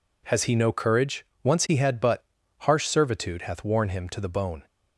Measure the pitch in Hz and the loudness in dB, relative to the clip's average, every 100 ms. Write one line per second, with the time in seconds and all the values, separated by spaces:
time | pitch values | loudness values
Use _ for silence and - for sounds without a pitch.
0 | _ _ - 117 - 117 113 - 113 113 | _ _ -2 -2 2 2 2 0 0 2
1 | 139 - _ _ 123 165 - 143 139 120 | 0 -4 _ _ 0 0 2 2 2 2
2 | 123 110 _ _ _ _ - 151 - 156 | 0 0 _ _ _ _ 2 2 2 2
3 | 147 107 - 85 - 87 104 110 104 92 | 2 0 -6 -8 -8 -8 0 0 0 -2
4 | 90 - 92 98 95 80 _ _ _ | -6 -6 -4 -4 -4 -6 _ _ _